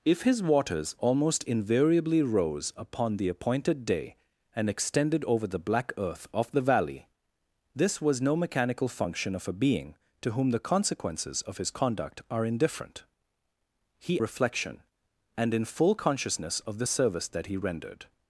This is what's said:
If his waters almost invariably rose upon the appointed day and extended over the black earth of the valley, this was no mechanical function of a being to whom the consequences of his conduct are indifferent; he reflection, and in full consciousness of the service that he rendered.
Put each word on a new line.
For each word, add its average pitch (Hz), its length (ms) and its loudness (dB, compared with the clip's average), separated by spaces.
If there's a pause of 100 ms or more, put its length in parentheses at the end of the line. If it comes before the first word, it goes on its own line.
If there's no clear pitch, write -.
If 165 200 2
his 247 180 2
waters 139 560 2
almost 143 460 2
invariably 151 800 4
rose 85 520 2
upon 113 420 -2
the 98 100 0
appointed 131 580 -2
day 85 300 -2 (400)
and 110 120 0
extended 147 580 0
over 110 200 2
the 92 160 -4
black 113 340 0
earth 90 380 -6
of 110 180 0
the 139 100 2
valley, 98 460 2 (680)
this 175 260 0
was 147 180 2
no 139 160 2
mechanical 131 520 0
function 95 480 -2
of 92 120 -6
a 95 60 -4
being 92 420 0 (260)
to 120 100 -2
whom 131 180 0
the 117 160 0
consequences - 760 -2
of - 140 -10
his 90 120 -4
conduct 98 640 -2
are 113 160 -2
indifferent; - 560 -2 (960)
he - 200 -2
reflection, - 640 -2 (560)
and 117 160 2
in 113 120 2
full 180 280 2
consciousness 117 680 -2
of 107 180 -10
the 123 80 -2
service 104 420 0
that 85 200 -6
he 95 100 -4
rendered. 85 480 -6 (240)